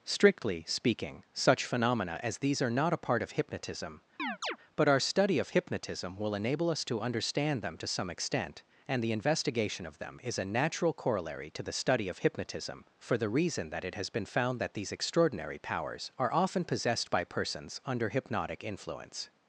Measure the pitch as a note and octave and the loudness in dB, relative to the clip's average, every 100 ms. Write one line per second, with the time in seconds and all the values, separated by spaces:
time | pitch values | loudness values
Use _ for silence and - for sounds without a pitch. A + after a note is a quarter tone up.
0 | - - G3+ - A2 E2+ D#2+ - C3 G#2+ | -4 8 8 8 -2 -4 -4 2 2 2
1 | D2+ D2 - - - C3 - B2 A#2 A#2+ | -2 -8 -12 4 6 6 2 2 2 2
2 | F2 E2 A#2 - C#3 C#3+ B2+ A#2+ E3 D#3+ | 0 -2 -4 0 0 2 2 2 2 0
3 | - A#2+ G2+ - - F#2 - - F2 D#2 | 2 0 2 -2 -2 -6 -6 -8 -8 -10
4 | _ - C4+ G3+ - - - - D3 C3+ | _ -8 -6 -4 -6 -8 -8 2 4 6
5 | - - G3 D3 G2 F3+ - G2+ - E2+ | 4 2 4 2 4 0 2 -6 -4 -6
6 | F#2 F#2+ G#2+ G2+ A2 C#3+ E3+ D#3 - A2+ | -6 -4 -2 0 0 0 0 -2 -2 -2
7 | A#2+ A#2 - - D3+ C3 F#2 D#2+ A2 - | 0 0 0 0 0 0 -4 -6 -6 -4
8 | F#2+ E2 - C#3 D#2+ - _ _ - C3 | -4 -4 -2 -2 -2 -8 _ _ -4 0
9 | A2+ A2 C#3+ D#3 - A#2 G#2 - E2+ - | 0 2 2 2 2 0 0 -2 -10 -10
10 | - C#2 B2 A2+ F#2+ A2 D#3 - E3+ - | -14 -8 -6 -4 0 0 0 2 0 0
11 | C#3+ G#2 D#2+ C#2 D2+ - F#2 - - B2+ | 0 0 -2 -6 -8 -8 -6 -2 2 2
12 | F#2+ E2 D#3 - F#2 E2 - C2+ - _ | 0 0 0 0 -6 -6 -8 -10 -16 _
13 | - A#2+ A2 A#2+ F3 - E2 D#2+ F2+ G2+ | -2 0 2 2 2 0 -4 -4 -4 -4
14 | F#2 A#2 G2 C#3 B2+ B2 - - F#2+ F#2+ | -4 -4 0 0 0 0 -4 -4 -6 -4
15 | - E3+ E3 G#2 D#2 C#2+ - F#2 C#2 A#1 | 0 4 4 2 -6 -8 -4 -2 -2 -6
16 | - - B2 D3 F#3+ F#3+ E3+ A2+ B2 A2+ | -10 0 2 4 2 0 0 0 2 0
17 | - G2 E2+ - F#2 D2+ D2 - - B2 | 2 0 0 -2 -2 -4 -10 -10 -4 -2
18 | A2 B2+ - G#2 E2 E2 A2 G2 - C2 | 0 0 -2 -4 -2 -6 -8 -8 -8 -10
19 | - - - _ | -10 -12 -12 _